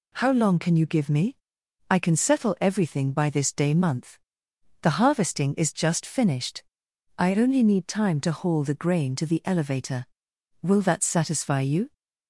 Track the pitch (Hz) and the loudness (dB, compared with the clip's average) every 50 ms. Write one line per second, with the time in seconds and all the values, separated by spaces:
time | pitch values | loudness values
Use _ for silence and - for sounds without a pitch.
0 | _ _ _ - 233 262 269 240 226 202 180 165 - 175 170 160 160 151 - 160 | _ _ _ -2 0 2 2 4 4 2 2 2 2 2 2 2 2 2 0 -2
1 | 147 - 147 147 175 247 - _ _ _ _ _ _ _ _ _ _ _ 180 185 | 0 0 0 0 0 -2 -4 _ _ _ _ _ _ _ _ _ _ _ -2 0
2 | - 175 165 - - - 294 302 - 220 175 - - 196 190 220 175 - - 143 | 2 0 0 0 2 0 0 2 0 -4 -2 0 0 0 0 0 -2 -2 -2 -4
3 | 135 135 135 151 147 147 143 143 135 - - - 143 143 151 170 190 170 131 123 | -4 -2 0 0 -2 0 0 -2 -2 -2 -2 -2 0 2 2 2 2 0 -2 -4
4 | - - - _ _ _ _ _ _ _ _ _ _ _ - _ - 165 143 156 | -8 -14 -20 _ _ _ _ _ _ _ _ _ _ _ -20 _ -2 -2 2 4
5 | 233 277 294 240 190 - - - 143 139 143 - 165 - - - - 160 170 - | 2 2 2 2 -2 -4 -2 -2 -2 -2 0 -2 -2 -4 -2 -2 -2 -2 -2 -4
6 | - - - - 247 190 135 127 - - - - _ _ _ _ _ _ _ _ | -8 -6 -2 0 0 2 0 -2 -6 -8 -12 -14 _ _ _ _ _ _ _ _
7 | _ _ _ - 180 180 190 208 240 262 269 269 233 208 202 190 170 - - 208 | _ _ _ -2 0 0 2 2 2 2 4 4 4 4 4 2 0 -4 -4 -2
8 | 214 196 160 143 - 175 151 - - 180 165 156 143 143 143 - - 175 180 170 | 0 0 0 0 -2 -4 -4 -2 -2 -2 0 0 0 -2 -4 -2 -2 -2 0 0
9 | 143 131 131 - 165 147 165 160 _ 190 190 170 151 139 135 131 - - 135 123 | -2 -2 -4 -4 -2 -2 -2 -2 _ -2 -2 -2 -2 -2 -4 -6 -4 -6 -8 -8
10 | 123 _ _ _ _ _ _ _ _ _ _ _ - 170 196 208 185 190 160 - | -8 _ _ _ _ _ _ _ _ _ _ _ -2 2 2 2 4 2 0 0
11 | - - - 175 156 - 156 - - - 143 135 135 135 147 170 233 294 _ _ | -2 0 0 0 0 0 -2 -6 -2 -2 -2 -2 0 0 -2 -2 -2 -4 _ _
12 | _ _ _ _ _ | _ _ _ _ _